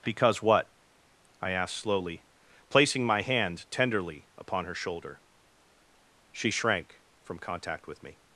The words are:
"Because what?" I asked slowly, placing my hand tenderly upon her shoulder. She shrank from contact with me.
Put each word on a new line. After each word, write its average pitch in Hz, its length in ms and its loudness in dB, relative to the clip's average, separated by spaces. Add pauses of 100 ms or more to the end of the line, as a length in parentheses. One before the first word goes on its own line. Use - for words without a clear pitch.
"Because 113 380 2
what?" 107 300 4 (680)
I 92 100 -4
asked 92 240 -2
slowly, 90 480 -2 (460)
placing 135 360 4
my 104 160 4
hand 98 500 -2
tenderly 95 680 -2
upon 92 280 -6
her 87 100 -10
shoulder. 82 460 -8 (1080)
She - 200 -2
shrank - 500 -2 (220)
from 87 160 -14
contact 87 480 -10
with 73 160 -14
me. 71 160 -18 (160)